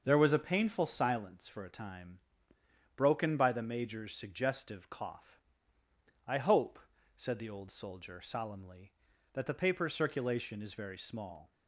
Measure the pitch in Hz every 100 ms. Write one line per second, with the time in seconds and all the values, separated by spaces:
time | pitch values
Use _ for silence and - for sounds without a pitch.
0 | - 147 151 147 - 185 220 - 160 -
1 | 123 120 98 92 - - 95 - 104 92
2 | 87 90 _ _ _ _ _ _ _ -
3 | 139 151 160 151 127 117 113 120 117 110
4 | 107 - 110 90 131 131 - 101 - -
5 | 98 82 - _ _ _ _ _ _ _
6 | _ _ - 135 139 196 120 - _ _
7 | _ - - 113 113 101 98 - 104 92
8 | 90 90 - 120 110 98 92 92 95 _
9 | _ _ _ - 131 135 185 180 165 -
10 | 151 143 123 120 - 104 104 - 101 92
11 | - 113 98 82 82 _